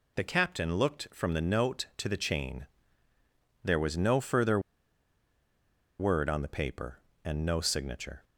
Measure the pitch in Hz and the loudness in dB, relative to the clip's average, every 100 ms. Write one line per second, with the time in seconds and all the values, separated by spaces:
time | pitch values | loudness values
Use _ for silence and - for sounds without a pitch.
0 | _ - 90 175 180 - 82 87 143 - | _ -6 0 0 0 0 0 2 0 0
1 | - - 90 80 82 107 127 - - - | -16 -4 0 2 2 2 2 -2 -10 -6
2 | 104 98 - 78 65 65 69 _ _ _ | -4 -2 -2 -2 -2 -8 -12 _ _ _
3 | _ _ _ _ _ _ - 80 78 80 | _ _ _ _ _ _ 0 2 2 2
4 | 104 131 - 127 113 104 - _ _ _ | 2 2 2 2 4 2 0 _ _ _
5 | _ _ _ _ _ _ _ _ _ - | _ _ _ _ _ _ _ _ _ -2
6 | 98 82 73 76 71 - 69 - 62 - | 2 2 2 0 -2 -4 -4 -4 -10 -12
7 | _ _ 85 76 82 82 - 78 69 62 | _ _ -6 -2 0 0 0 -2 -4 -8
8 | - 67 _ | -10 -14 _